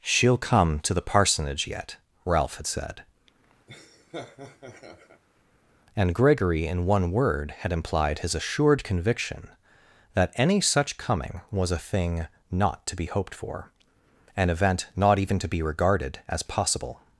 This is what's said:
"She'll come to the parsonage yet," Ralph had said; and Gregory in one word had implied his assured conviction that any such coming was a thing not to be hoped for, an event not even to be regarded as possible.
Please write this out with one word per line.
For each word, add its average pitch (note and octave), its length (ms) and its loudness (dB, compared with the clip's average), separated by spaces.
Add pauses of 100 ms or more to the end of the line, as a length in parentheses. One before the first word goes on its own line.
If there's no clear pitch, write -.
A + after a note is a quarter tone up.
"She'll - 360 4
come E2+ 440 2
to - 120 -2
the F2 80 0
parsonage D2+ 640 0
yet," G#2 300 -12 (280)
Ralph D#2+ 320 2
had D2+ 100 -10
said; - 380 -8 (3000)
and F2+ 180 2
Gregory F#2 520 4
in F2 180 -2
one F#2+ 260 2
word E2 480 -2
had F2 140 -4
implied D#2 460 -2
his E2+ 160 -4
assured D3 500 2
conviction - 640 -4 (680)
that F2+ 200 2
any F3+ 260 4
such - 360 0
coming E2+ 440 -4 (100)
was F#2 200 0
a E2+ 80 0
thing E2+ 480 -2 (240)
not F#2 360 0
to - 80 -6
be F2 120 -4
hoped - 280 -4
for, - 380 -10 (680)
an F2+ 120 2
event F2+ 380 2 (100)
not G2+ 220 6
even G2 200 0
to F2+ 100 -4
be E2 140 -2
regarded D#2 560 0 (100)
as - 140 -4
possible. - 580 -4 (180)